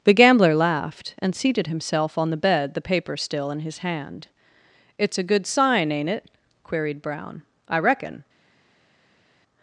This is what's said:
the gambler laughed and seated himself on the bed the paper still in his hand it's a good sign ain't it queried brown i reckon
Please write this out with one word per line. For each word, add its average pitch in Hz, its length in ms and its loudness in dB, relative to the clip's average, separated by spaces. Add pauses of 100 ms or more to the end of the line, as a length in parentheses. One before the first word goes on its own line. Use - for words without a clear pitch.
the 208 100 6
gambler 220 420 8
laughed 156 640 -2
and 185 160 -2
seated 233 320 -2
himself 156 500 -2
on 160 140 0
the 160 60 -2
bed 151 360 0
the 160 80 -4
paper 170 340 -2
still 143 360 -6
in 147 80 -6
his 156 200 -10
hand 160 460 -8 (720)
it's 202 220 -2
a 180 100 -6
good 202 160 0
sign 240 460 2
ain't 147 180 -4
it 214 160 -6 (380)
queried 151 400 -6
brown 151 400 -10 (260)
i 165 80 -2
reckon 170 460 -2 (1400)